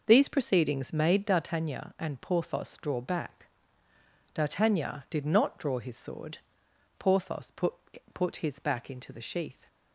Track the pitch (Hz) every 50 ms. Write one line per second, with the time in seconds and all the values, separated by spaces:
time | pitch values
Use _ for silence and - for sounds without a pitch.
0 | _ - 226 262 277 - - 277 - - - 180 156 147 139 135 127 - - 151
1 | 156 165 185 202 202 - 196 165 - - 175 160 160 156 131 120 - - - -
2 | 165 156 143 - - - 180 170 165 - - - - - - - - 151 135 123
3 | 123 - 180 170 120 - - _ - _ _ _ _ _ _ _ _ _ _ _
4 | _ _ _ _ _ _ _ - 151 143 - - 214 226 214 175 127 - - 147
5 | - _ - 151 135 147 160 208 277 - - - - 147 131 123 107 120 117 -
6 | - - - - - 151 151 - _ _ _ _ _ _ _ _ _ _ _ _
7 | - 190 190 190 - - - - - - _ - - 175 - _ _ _ - -
8 | _ _ _ - - 170 - - - 151 135 - _ 151 131 120 - - 131 127
9 | - - 123 117 117 - - 180 160 135 - - - _ _ _ _ _